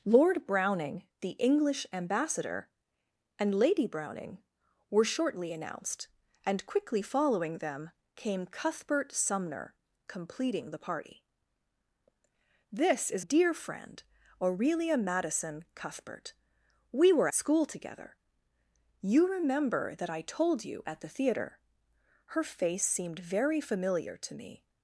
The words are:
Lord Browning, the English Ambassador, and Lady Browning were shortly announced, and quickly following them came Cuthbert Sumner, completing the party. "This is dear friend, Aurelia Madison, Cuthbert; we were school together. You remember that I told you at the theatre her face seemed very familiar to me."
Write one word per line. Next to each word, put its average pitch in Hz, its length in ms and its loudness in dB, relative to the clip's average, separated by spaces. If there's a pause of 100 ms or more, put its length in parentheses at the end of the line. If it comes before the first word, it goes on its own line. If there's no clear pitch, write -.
Lord 294 440 6
Browning, 190 560 0 (160)
the 185 180 -4
English 285 560 2
Ambassador, 180 760 -4 (680)
and 208 160 2
Lady 277 320 4
Browning - 540 -10 (500)
were 208 140 6
shortly 185 500 -2
announced, - 540 -8 (360)
and 196 220 0
quickly 247 380 0
following 208 560 0
them 151 320 -6 (240)
came 190 300 -4
Cuthbert - 680 -4
Sumner, 170 640 -4 (320)
completing 185 640 -4
the 156 80 -10
party. - 460 -8 (1500)
"This 294 400 2
is 190 140 -4
dear 320 340 4
friend, - 480 -12 (400)
Aurelia 294 540 2
Madison, 175 680 -2 (100)
Cuthbert; - 560 -12 (640)
we 339 180 6
were 220 220 6
school 302 320 2
together. - 520 -12 (840)
You 311 320 4
remember 262 600 0
that 175 160 -6
I 160 100 -6
told 311 420 0
you - 220 -10
at 156 160 -8
the 160 80 -12
theatre - 500 -2 (800)
her 320 60 0
face 180 420 -2
seemed 175 340 -4
very 226 420 0
familiar 185 580 -2
to - 160 -12
me." - 320 -16 (160)